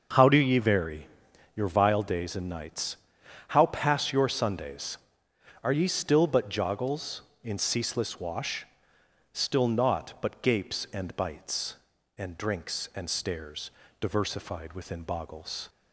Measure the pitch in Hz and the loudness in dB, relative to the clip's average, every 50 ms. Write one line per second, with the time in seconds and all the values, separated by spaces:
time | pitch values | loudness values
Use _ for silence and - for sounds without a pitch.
0 | _ _ - 135 131 139 143 147 143 127 131 127 107 110 104 95 82 80 78 78 | _ _ 6 8 8 10 8 6 6 4 2 4 4 4 4 4 2 -2 -8 -10
1 | - - - _ _ _ _ _ _ _ _ 107 104 92 85 104 101 104 104 104 | -14 -18 -20 _ _ _ _ _ _ _ _ -4 -4 2 4 6 6 6 6 2
2 | 104 - 95 87 87 87 - 98 90 90 87 82 78 78 _ - - - - _ | 0 -2 -2 -4 -4 -4 -6 -6 -6 -6 -8 -8 -10 -10 _ -8 -8 -8 -10 _
3 | _ _ _ _ _ - - - - - - 147 165 - - - - 147 147 139 | _ _ _ _ _ -20 -20 -20 -14 4 6 6 6 6 4 -2 2 2 2 2
4 | - - 131 135 135 127 - - 123 107 98 78 78 71 69 - - - - - | 0 0 2 2 2 2 0 0 -2 -2 -2 -4 -8 -10 -10 -10 -12 -12 -12 -14
5 | _ _ _ _ _ _ _ _ _ - - - - 120 139 147 180 180 - - | _ _ _ _ _ _ _ _ _ -20 -20 -6 -4 -2 0 0 0 0 -2 -4
6 | - - 147 151 170 156 131 127 - 110 98 110 92 90 101 104 123 131 143 156 | 2 4 6 6 6 6 4 2 2 2 -4 -2 -2 -2 -2 -2 -2 -4 -4 -6
7 | - - - - - _ _ _ - 117 101 98 - - - 120 113 - - 123 | -6 -12 -12 -14 -16 _ _ _ -8 -6 -4 -4 -4 -2 -2 -2 -2 -2 -2 -2
8 | 110 - - - 90 85 82 107 147 - - - - _ _ _ _ _ _ _ | -4 -4 -6 -8 -6 -6 -4 -4 -6 -6 -8 -8 -10 _ _ _ _ _ _ _
9 | _ _ _ _ _ _ _ - - - - 135 127 117 113 113 123 131 101 80 | _ _ _ _ _ _ _ -6 -4 0 2 2 2 2 2 4 4 2 2 0
10 | - - - - - 107 - - - 127 117 104 90 - - - - - - 98 | -4 -10 -12 -6 -6 -6 -6 0 0 2 2 2 -2 -6 -8 -10 -10 -8 -8 -8
11 | 92 87 - - 95 85 73 - - - - - - - - _ _ _ _ _ | -8 -6 -4 -4 -4 -4 -4 -12 -10 -8 -8 -6 -6 -8 -12 _ _ _ _ _
12 | _ _ _ - 101 92 85 - 104 107 104 85 - - - - - - _ 98 | _ _ _ -10 -10 -10 -8 -6 -4 -2 -2 -4 -6 -10 -10 -10 -10 -10 _ -10
13 | 90 85 - - - 98 87 80 78 76 76 - - - _ _ - - _ _ | -8 -6 -6 -4 -4 -6 -6 -6 -10 -14 -14 -14 -14 -14 _ _ -20 -20 _ _
14 | - 95 - 104 101 - - 98 - - 92 82 80 78 82 92 87 - 90 85 | -6 -2 0 -2 -2 -2 -6 -10 -8 -10 -10 -10 -10 -12 -12 -12 -10 -10 -10 -10
15 | 82 92 90 85 80 - - 80 - - - - - - _ _ _ _ | -6 -6 -6 -6 -6 -10 -12 -14 -12 -10 -10 -10 -12 -14 _ _ _ _